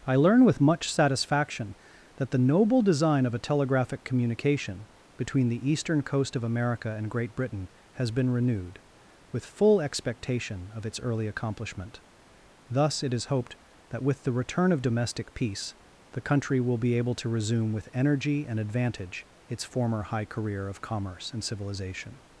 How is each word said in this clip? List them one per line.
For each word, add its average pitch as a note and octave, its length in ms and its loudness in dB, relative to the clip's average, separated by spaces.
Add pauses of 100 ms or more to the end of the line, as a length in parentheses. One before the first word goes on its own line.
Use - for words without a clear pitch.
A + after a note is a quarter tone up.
I C3 80 2
learn G3+ 300 8
with F#3 140 6
much D3 320 4
satisfaction C#3+ 840 0 (400)
that C3+ 160 -4
the C3 80 2
noble G#3 420 6
design D#3 460 4
of A#2 80 -2
a A#2 40 -4
telegraphic C3+ 640 0
communication A#2+ 840 -2 (280)
between B2+ 340 0
the A#2+ 200 -2
eastern D#3 320 0
coast C#3 340 -2
of A#2+ 80 -2
America A#2 520 -2
and G#2+ 160 -6
Great A#2 240 -4
Britain G#2 340 -6 (240)
has B2 160 -4
been B2+ 220 0
renewed, A#2+ 480 0 (520)
with - 140 -6
full G#3 340 4
expectation A#2 960 -4
of A2+ 120 -8
its - 120 -8
early A2+ 280 -2
accomplishment. G#2 760 -8 (680)
Thus C#3+ 360 0
it C3 100 -2
is A#2 120 -2
hoped C3 320 -4 (320)
that C#3 140 -6
with C3 200 0
the C3 100 0
return F3+ 380 2
of D3+ 100 2
domestic A#2+ 540 -2
peace - 400 -4 (380)
the B2+ 80 -6
country C#3 380 0
will B2 200 0
be A#2+ 160 2
able A#2+ 200 0
to - 140 -6
resume A2+ 420 0
with G#2+ 220 -6
energy C#3+ 540 0
and A2 120 -4
advantage G#2+ 680 -4 (200)
its - 160 -8
former A#2 400 -2
high G#2+ 220 -4
career G2+ 420 -6
of G2 140 -10
commerce G2 500 -8
and G#2+ 120 -8
civilization. G2+ 800 -8 (180)